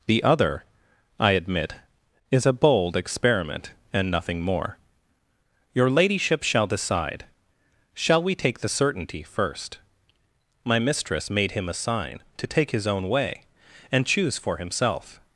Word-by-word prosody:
The 110 0 +3
other, - - +3 0.5
I 100 - +6
admit, 90 -3 -1 0.6
is 130 -2 +3
a 135 - +6
bold 125 - +4
experiment, - - -1 0.2
and 95 -1 +1
nothing 85 -1 -2
more. 90 +1 -3 1.0
Your 125 +1 +4
ladyship 170 +1 +3
shall 105 - +3
decide. - - -3 0.7
Shall 165 -1 +3
we 190 +2 0
take 135 -8 -1
the 110 - -4
certainty 140 - -1
first?" - - -5 0.9
My 115 -1 +3
mistress 150 +5 -1
made 100 -2 +1
him 95 -2 -4
a - - -5
sign 115 +1 -4 0.2
to - - -6
take 155 -3 +1
his 110 -4 -2
own 100 -3 -1
way, - - -1 0.5
and 130 0 +3
choose 175 +1 +2
for - - -4
himself. 90 0 -3
115 Hz, 140 wpm, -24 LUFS, 95-140 Hz, 1.0 s, I